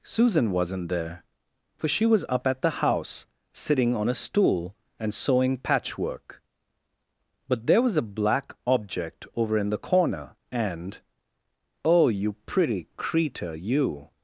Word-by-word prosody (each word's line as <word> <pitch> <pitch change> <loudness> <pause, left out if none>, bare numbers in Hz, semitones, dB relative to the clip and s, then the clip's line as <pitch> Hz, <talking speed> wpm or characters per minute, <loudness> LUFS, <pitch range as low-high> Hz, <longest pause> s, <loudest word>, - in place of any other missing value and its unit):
Susan 190 - +3
wasn't 90 -1 -2
there, 85 -1 -4 0.5
for - - -3
she 195 +9 +3
was 225 -3 +4
up 125 0 -1
at 130 0 0
the - - 0
house - - 0 0.3
sitting 125 -5 +1
on 105 0 -1
a 125 - +2
stool 100 - +1 0.2
and 110 -2 -3
sewing 130 +3 +3
patchwork. 125 - -3 1.1
But 125 -3 -2
there 230 - +6
was 245 -9 +1
a - - +5
black 105 +4 -1
object 105 -9 -2
over 110 -2 +1
in 105 -1 -1
the 105 - 0
corner, 185 - 0 0.2
and" 100 -6 -4 0.8
"Oh, 165 0 +6
you 105 -1 -1
pretty 115 - 0
creeter, 145 - -2
you!" 100 - -1
115 Hz, 140 wpm, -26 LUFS, 95-145 Hz, 1.1 s, there